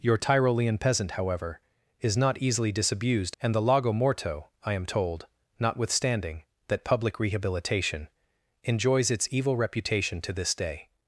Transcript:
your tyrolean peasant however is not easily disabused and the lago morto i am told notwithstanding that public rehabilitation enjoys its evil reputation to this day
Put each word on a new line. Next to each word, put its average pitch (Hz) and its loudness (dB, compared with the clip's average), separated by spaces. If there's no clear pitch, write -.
your 117 6
tyrolean 120 4
peasant 110 0
however 90 -4
is 107 0
not 131 2
easily 117 0
disabused 107 0
and 117 0
the 110 2
lago 120 2
morto 110 -2
i 104 -2
am 90 -2
told 87 -2
notwithstanding 113 -2
that 101 0
public 113 0
rehabilitation 95 -2
enjoys 123 2
its - -2
evil 131 0
reputation 104 -2
to 98 -6
this 90 -4
day 82 -6